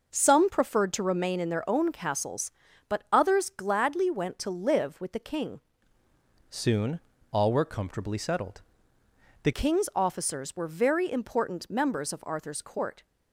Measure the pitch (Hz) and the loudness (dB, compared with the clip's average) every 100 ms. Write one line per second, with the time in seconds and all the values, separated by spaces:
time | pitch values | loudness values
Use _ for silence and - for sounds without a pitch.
0 | _ - - 285 381 - 262 220 196 - | _ 2 6 8 6 2 2 2 0 0
1 | 190 180 180 180 170 165 - 247 339 - | 0 0 0 -2 -2 -2 0 0 0 -2
2 | 165 139 123 87 - _ _ - _ 208 | -4 -4 -6 -8 -10 _ _ -20 _ -8
3 | _ 233 302 392 - - 190 202 262 320 | _ 4 6 2 0 -6 -2 0 0 2
4 | 370 254 180 - 208 180 208 262 139 - | 0 0 -4 -4 -6 -2 0 0 -2 -6
5 | - - - 311 180 104 _ _ _ _ | -10 -8 -6 -6 -6 -8 _ _ _ _
6 | _ _ _ _ _ - 123 110 110 170 | _ _ _ _ _ -2 2 2 0 -4
7 | _ _ _ 107 104 127 160 - 95 - | _ _ _ 2 4 2 0 -4 -6 -6
8 | 104 104 - 175 98 - - _ _ _ | -6 -4 -2 -4 -6 -12 -20 _ _ _
9 | _ _ _ _ 151 - 285 339 415 - | _ _ _ _ -2 0 0 2 0 0
10 | 185 - - 143 135 - 165 165 247 330 | 0 0 -6 -6 -8 -8 -8 2 2 2
11 | 370 254 220 226 - 175 - 220 285 160 | 0 -2 -2 -2 -2 -4 -4 0 0 0
12 | 143 160 - 156 147 147 - - 220 - | -6 -8 -6 -8 -6 -10 -8 -4 -4 -6
13 | _ _ _ | _ _ _